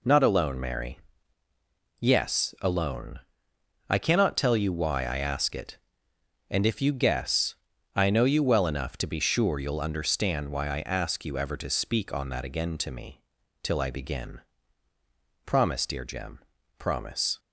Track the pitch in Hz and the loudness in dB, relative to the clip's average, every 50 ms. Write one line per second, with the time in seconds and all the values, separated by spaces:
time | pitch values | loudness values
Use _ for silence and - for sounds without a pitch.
0 | _ 120 143 151 139 117 98 92 80 71 65 65 65 64 62 60 60 60 62 - | _ 6 6 8 8 6 6 4 2 2 0 -2 -4 -4 -4 -4 -4 -6 -8 -12
1 | - - _ _ _ _ _ _ _ _ _ _ _ _ _ _ _ _ _ _ | -18 -20 _ _ _ _ _ _ _ _ _ _ _ _ _ _ _ _ _ _
2 | 117 120 131 87 60 - - - - - - - - 92 90 87 82 73 65 60 | 4 4 4 4 2 0 -2 -4 -4 -4 -6 -2 0 0 2 2 0 0 -2 -6
3 | 55 57 57 - _ _ _ _ _ _ _ _ _ _ _ _ _ - 98 101 | -8 -10 -12 -14 _ _ _ _ _ _ _ _ _ _ _ _ _ -2 -2 0
4 | - - 165 190 202 160 - - - 123 120 110 101 98 90 82 82 78 71 65 | 2 2 4 4 4 2 2 2 2 4 4 4 2 2 2 0 0 0 0 0
5 | 65 60 64 67 69 71 69 62 - - - 64 - - - _ _ _ _ _ | -2 -2 -2 -2 -2 -2 -2 -2 -4 -4 -4 -8 -10 -10 -16 _ _ _ _ _
6 | _ _ _ _ _ _ _ _ _ _ 107 98 101 110 107 - 135 143 143 123 | _ _ _ _ _ _ _ _ _ _ 0 2 2 2 0 0 -2 -2 0 2
7 | 131 110 78 64 - - - - - - - _ _ _ _ _ _ _ _ 98 | 2 2 2 0 -2 -2 -2 -2 -2 -4 -6 _ _ _ _ _ _ _ _ 2
8 | 98 98 101 110 123 135 143 151 143 127 117 107 92 82 73 71 65 64 - - | 2 4 4 4 4 4 4 2 4 4 4 4 4 2 0 -2 -4 -6 -4 -4
9 | - 76 80 78 - - - 120 113 92 76 69 67 71 76 76 71 80 76 78 | -4 -2 -2 -2 -2 0 2 2 2 2 2 0 -2 -2 -2 -2 -2 -2 -2 -2
10 | 78 - - - 107 98 82 73 73 71 71 71 71 73 71 76 - - 90 92 | -2 -4 -2 0 0 0 0 -2 -4 -4 -4 -2 -2 -2 -2 -4 -4 -2 -2 -2
11 | 87 82 - - - 78 69 65 71 69 71 67 - 69 - - - _ 117 113 | -2 -2 -4 -6 -6 -6 -4 -4 -2 -4 -4 -6 -4 -4 -2 -4 -2 _ -2 -2
12 | 98 - - 69 69 65 65 62 64 65 65 80 82 85 80 80 - 71 65 60 | -2 -2 -4 -4 -4 -4 -4 -6 -6 -4 -4 -2 -2 -2 -2 -4 -6 -6 -6 -8
13 | 55 - - _ _ _ _ _ _ _ _ _ - - 82 73 67 67 64 67 | -10 -14 -16 _ _ _ _ _ _ _ _ _ -4 -2 0 0 0 -2 -4 -6
14 | 67 - 73 65 - - - - _ _ _ _ _ _ _ _ _ _ _ _ | -6 -4 -6 -6 -6 -8 -14 -16 _ _ _ _ _ _ _ _ _ _ _ _
15 | _ _ _ _ _ _ _ _ _ - - 135 123 87 67 60 - - 76 65 | _ _ _ _ _ _ _ _ _ 0 2 4 4 4 2 -2 -4 -4 -4 -6
16 | 62 60 62 60 52 53 55 - _ _ _ _ _ _ _ _ - - 73 60 | -6 -8 -8 -10 -10 -10 -14 -16 _ _ _ _ _ _ _ _ -2 -2 -2 -2
17 | 53 52 - - - - - - _ _ | -4 -8 -6 -4 -4 -4 -4 -6 _ _